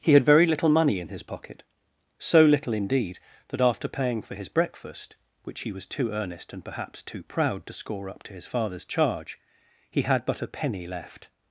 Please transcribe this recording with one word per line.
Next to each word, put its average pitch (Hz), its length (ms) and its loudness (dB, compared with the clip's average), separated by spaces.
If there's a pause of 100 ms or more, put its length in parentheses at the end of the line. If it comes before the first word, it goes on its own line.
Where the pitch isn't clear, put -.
He 151 120 6
had 135 120 8
very 151 220 8
little 160 220 2
money 151 300 2
in 85 100 -8
his 98 120 -8
pocket; - 400 -12 (560)
so - 260 6
little 143 300 4
indeed, 104 460 -2 (300)
that - 120 -4
after 120 260 2
paying 123 360 -2
for - 100 -14
his 95 160 -10
breakfast - 680 -4 (280)
(which - 180 -10
he 110 100 -6
was 92 140 -10
too 120 240 -4
earnest 98 440 -6
and 95 120 -12
perhaps - 380 -10
too - 180 -12
proud 110 460 -4
to - 60 -12
score 98 360 -8
up - 140 -16
to - 100 -16
his 92 140 -12
father's 104 380 -4
charge) 101 540 -2 (520)
he 147 100 0
had 131 240 0
but - 160 -4
a 120 60 -6
penny 98 400 -6
left. - 420 -12 (220)